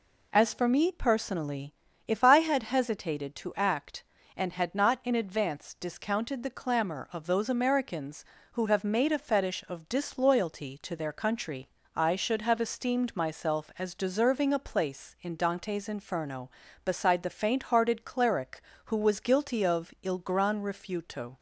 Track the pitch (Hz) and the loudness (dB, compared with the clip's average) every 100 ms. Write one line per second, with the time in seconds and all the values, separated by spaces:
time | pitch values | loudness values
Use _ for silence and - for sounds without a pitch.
0 | _ _ _ 208 226 - 240 262 339 - | _ _ _ 4 4 2 2 4 2 0
1 | 247 220 - 175 147 139 143 _ _ _ | 0 0 0 -4 -4 -6 -10 _ _ _
2 | - 214 254 302 320 277 220 262 247 214 | -4 4 8 8 6 0 2 -2 0 -4
3 | 175 147 139 - 180 - 196 151 - - | -4 -4 -6 -8 -8 -2 0 0 -6 -18
4 | _ _ _ - 190 180 175 202 208 254 | _ _ _ -6 -6 -2 -2 2 2 2
5 | 247 233 202 202 190 147 - - 175 - | -2 -2 0 -2 0 -2 -10 -10 -10 -8
6 | - 208 233 269 247 - - 240 196 147 | -4 -2 -2 -6 -6 -6 -2 0 0 -4
7 | - 170 160 185 220 240 247 277 - 165 | -8 -8 -2 0 0 0 2 0 -2 -6
8 | 139 156 - - _ - 214 208 208 226 | -8 -12 -20 -20 _ -2 2 2 2 2
9 | 294 302 - 208 185 180 - 170 160 262 | 2 0 0 0 0 -6 -8 -10 -2 -4
10 | - - 262 262 170 - 139 135 - 165 | -4 0 4 4 0 -4 -10 -10 -10 -6
11 | 156 - 220 226 - 131 - _ _ - | -6 -2 -2 -2 -6 -8 -10 _ _ 0
12 | 160 190 - 220 220 226 226 - 247 247 | 0 2 -2 -2 0 0 0 -4 -2 0
13 | 247 185 160 - 165 156 - - 185 - | -2 -2 -4 -2 0 0 -4 -8 -8 -4
14 | 190 185 240 262 277 277 - 208 151 135 | -4 2 2 4 2 0 0 0 0 -4
15 | - _ 175 165 170 175 - 208 202 208 | -18 _ -8 -2 0 0 -4 -4 -4 -8
16 | - 175 147 131 127 - - - - 180 | -4 -4 -4 -8 -10 -18 -20 -6 -4 0
17 | 190 180 175 - 214 254 - 233 226 233 | 2 2 -2 -2 0 0 2 2 4 0
18 | - - 240 160 131 - - - - 214 | -4 0 2 2 -4 -14 -20 -20 -4 2
19 | 214 202 - 269 294 233 185 170 170 - | 2 2 2 2 2 0 2 2 -2 -10
20 | 190 185 175 185 202 214 202 190 - 180 | -4 -4 -2 0 0 0 -6 -8 -6 -6
21 | 160 - 120 131 | -6 -10 -10 -12